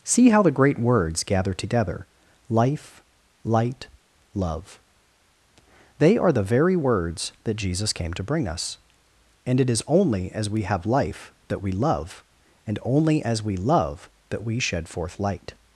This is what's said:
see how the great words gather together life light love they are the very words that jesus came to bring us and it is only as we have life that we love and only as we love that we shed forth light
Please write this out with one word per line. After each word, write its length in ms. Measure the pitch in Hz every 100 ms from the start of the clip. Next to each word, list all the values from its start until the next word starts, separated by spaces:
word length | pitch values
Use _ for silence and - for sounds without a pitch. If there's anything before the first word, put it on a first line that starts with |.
see 260 | - - 247
how 120 | 214
the 100 | 180
great 280 | 131 139 117
words 440 | 120 120 80 82
gather 300 | - 98 95
together 540 | 92 95 117 95 - - _ _ _ _
life 540 | 113 123 147 - - _ _ _ _
light 440 | 110 113 120 131 - - _ _ _
love 460 | 101 87 80 - - _ _ _ _ _ _ _ _ _ _ _ -
they 180 | 160 233
are 140 | 190
the 120 | 123
very 320 | 98 120 175
words 560 | 185 135 107 85 80 - _
that 120 | -
jesus 380 | 107 101 90 107
came 200 | - 85
to 100 | 85
bring 240 | 95 160 104
us 320 | 82 - - _ _ _ _ _ _
and 140 | - 127
it 100 | 131
is 140 | 113 -
only 440 | 165 185 98 90
as 180 | - 104
we 140 | 107
have 220 | 95 98
life 480 | 98 135 90 98 - _ _
that 140 | 90
we 100 | 98
love 520 | 95 143 80 80 - _ _ _ _
and 140 | - 104
only 400 | 113 143 156 156
as 200 | 117 113
we 120 | 107
love 540 | 92 104 165 78 78 - _ _
that 140 | -
we 160 | 117 113
shed 280 | - 87 80
forth 320 | - 80 -
light 340 | 101 92 - - _